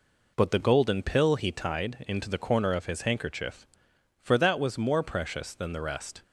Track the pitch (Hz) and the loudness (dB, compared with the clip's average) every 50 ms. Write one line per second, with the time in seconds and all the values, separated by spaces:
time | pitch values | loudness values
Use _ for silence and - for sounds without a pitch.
0 | _ _ _ _ _ _ _ - 104 90 - 92 - 117 120 143 131 110 98 95 | _ _ _ _ _ _ _ 2 2 4 4 2 4 4 6 6 4 4 0 -2
1 | - - - 131 151 156 151 - - 92 85 - - 85 80 - 98 117 123 - | -2 0 2 4 4 4 2 2 0 -4 -4 -2 -4 -4 -2 -2 -4 -4 -6 -10
2 | - - 98 98 - 104 98 - - - 120 113 107 95 90 87 - - 85 - | -6 -4 -4 -4 -2 -2 -4 -6 0 2 2 2 2 2 0 -2 -2 -6 -8 -2
3 | - 117 117 113 - 76 - - - 65 - - - _ _ _ _ _ _ _ | -2 -2 -2 -2 -4 -8 -6 -6 -8 -8 -8 -12 -20 _ _ _ _ _ _ _
4 | _ _ _ _ _ - 123 120 160 185 190 190 143 127 - - 113 123 147 160 | _ _ _ _ _ 2 4 6 6 4 2 2 -2 -2 -2 -2 0 2 2 0
5 | 156 - - 92 80 - - - - - - _ 90 85 85 78 78 78 69 69 | 0 -2 -4 -4 -4 -4 -6 -8 -8 -10 -8 _ -6 -6 -4 -4 -4 -6 -6 -6
6 | - - - - _ _ | -10 -12 -16 -18 _ _